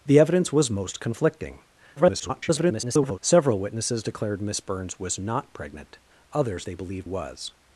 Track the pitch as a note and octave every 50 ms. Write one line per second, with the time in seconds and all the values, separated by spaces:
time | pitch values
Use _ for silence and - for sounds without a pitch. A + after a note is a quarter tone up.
0 | _ - C#3 D3 D#3 D#3 E3+ F#3 F3 - - D3 D3+ A#2+ G#2+ G2+ F#2+ F#2 - -
1 | - A#2 A2+ - D#3+ D#3 - _ D#2 C#2+ C2 - _ _ _ _ - - _ C#3
2 | E3 F3+ G3 - - - C3+ - - - E3 C#3+ D#3+ F3 A2 A2 - B2 A#2 D3+
3 | C3+ C3 G2+ E2+ - - E3+ F3 C#3+ C#3 A2 F#2+ F#2+ G#2 G#2+ A2+ A2 - B2 A2+
4 | - A#2 - - A#2 G#2 G#2 F#2+ G#2 G#2 G2+ - _ - G2 F#2 F#2 F2 - _
5 | F#2+ F2+ - - F#2+ G#2 A#2 C3+ - _ _ - D2+ D2 C#2+ D2+ C#2+ _ - -
6 | _ _ _ _ _ _ - D3 C#3 A#2 F#2 E2+ - - F2+ E2 F#2+ F2+ G2 F#2
7 | F2 E2+ F#2 F#2 D#2 C2 B1+ - - - _ _ _ _ _